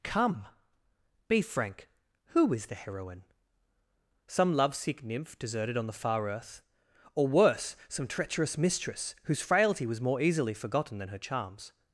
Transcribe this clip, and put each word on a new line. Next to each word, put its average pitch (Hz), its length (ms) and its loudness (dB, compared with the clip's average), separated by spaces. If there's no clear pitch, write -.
Come! 196 440 0
be 220 140 4
frank, 113 500 -4
who 320 260 4
is 107 140 -4
the - 80 -8
heroine? 92 480 -10
Some 180 260 2
love 139 220 4
sick - 280 -6
nymph 117 340 -6
deserted 113 400 -4
on 113 100 0
the 107 60 -6
far 110 360 0
earth; - 320 -10
or 143 120 4
worse, 139 480 4
some 139 200 -6
treacherous - 500 -2
mistress, - 680 -2
whose - 180 0
frailty 202 440 4
was 113 140 -2
more 127 220 0
easily 151 320 2
forgotten 117 460 -2
than 95 100 -8
her 101 80 -8
charms? 101 540 -8